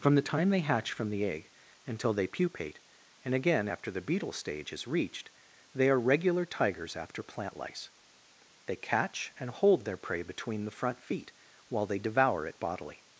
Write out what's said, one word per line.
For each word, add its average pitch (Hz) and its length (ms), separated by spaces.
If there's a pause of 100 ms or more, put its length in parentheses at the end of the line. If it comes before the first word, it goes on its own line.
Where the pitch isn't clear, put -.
From 143 140
the 139 80
time 160 260
they 196 120
hatch 143 340
from 107 160
the 104 160
egg 80 240 (360)
until 113 280
they 98 120
pupate 92 540 (420)
and 127 120
again 131 340
after 101 240
the 95 100
beetle 147 320
stage 76 400
is - 140
reached 127 460 (420)
they 131 160
are 135 100
regular 165 460
tigers 87 500
after 82 280
plant 98 340
lice. - 320 (800)
They 95 80
catch - 640
and 127 100
hold 165 360
their 95 120
prey 87 240
between 104 440
the 107 60
front 127 280
feet - 320 (380)
while 104 180
they 101 100
devour 110 480
it - 160
bodily. 82 460 (140)